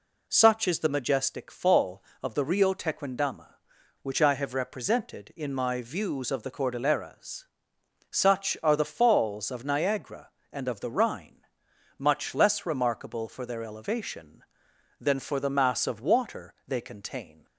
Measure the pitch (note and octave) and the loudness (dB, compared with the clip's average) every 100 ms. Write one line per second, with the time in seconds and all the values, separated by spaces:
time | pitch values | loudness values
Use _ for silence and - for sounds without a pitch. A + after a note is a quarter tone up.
0 | _ _ _ - A3+ G#3+ - D#3+ D3+ C#3 | _ _ _ 6 6 6 -2 0 0 0
1 | C3 C#3 - C3 - - F3+ E3 F#2+ F#2 | 0 0 0 -8 -14 -2 4 4 2 -6
2 | _ _ C3 - C3+ G3 F#3+ F#3+ E3 - | _ _ -4 -2 0 2 2 0 -4 -4
3 | C#3 B2 C#3+ F#2 E2 _ _ _ _ _ | -8 -2 -4 -4 -18 _ _ _ _ _
4 | C#3 C3 D3 C3+ C3+ C3 B2 C3 A#2+ A#3+ | -6 4 4 4 -2 -2 -4 -6 0 0
5 | - G#2 G#2 - D3 C3+ B2+ B2+ A#2 D#3+ | 0 -14 -14 -8 -4 -2 0 -2 -4 -4
6 | G#3 C#3 B2 C3 B2+ - C3 A#2+ C3+ C3+ | -2 -2 -2 -4 -4 -2 -2 0 0 0
7 | E2+ - - - - _ _ _ _ _ | -2 -14 -16 -16 -16 _ _ _ _ _
8 | _ - G3 F#3+ - - D#3 D3 D3 - | _ 0 2 2 -2 0 2 2 0 2
9 | A#3+ F3 A2 G2+ - B2 C3 C#3+ F3+ G#3+ | 4 4 2 -4 -8 -6 -2 0 0 -2
10 | B2+ E2+ - _ _ D3 B2+ A2 A#2+ C3+ | -6 -16 -16 _ _ -6 -4 -4 -4 0
11 | A3 A2 D#2+ _ _ _ _ _ _ _ | 0 0 -10 _ _ _ _ _ _ _
12 | C#3 C#3+ - C3+ G3+ - F3+ C#3 B2 A2+ | 2 2 -2 4 4 4 -2 0 0 0
13 | A2+ A#2 A2+ - A#2+ A#2 A2+ G#2+ A2+ A#3 | -6 -6 -6 -6 -6 -6 -6 -8 -4 -4
14 | - - D#2+ D#2 _ _ _ _ _ _ | -4 -10 -14 -20 _ _ _ _ _ _
15 | C3 C3+ - C#3 C#3 C#3 C3 A#2+ - G#2 | 0 0 0 -2 0 2 2 2 -4 -2
16 | C3 A#3+ A#3+ F#2+ F2 _ - B2+ - G#2 | 2 2 2 -10 -14 _ -4 -4 -4 -12
17 | - C3 E2 D#2+ _ | -10 -10 -10 -20 _